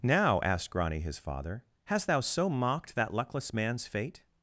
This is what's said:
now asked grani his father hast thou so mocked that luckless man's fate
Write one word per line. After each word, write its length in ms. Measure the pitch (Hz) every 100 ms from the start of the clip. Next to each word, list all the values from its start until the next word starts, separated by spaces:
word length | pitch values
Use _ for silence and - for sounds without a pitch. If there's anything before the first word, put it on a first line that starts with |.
now 360 | 123 170 190 98
asked 280 | 92 90 -
grani 300 | 92 82 78
his 200 | 82 71
father 440 | - 69 73 107 _ _
hast 240 | - 208 196
thou 140 | 147
so 280 | 127 - 190
mocked 460 | 131 123 147 -
that 180 | - 110
luckless 400 | 107 120 143 -
man's 340 | 113 110 120 -
fate 360 | 104 123 - _ _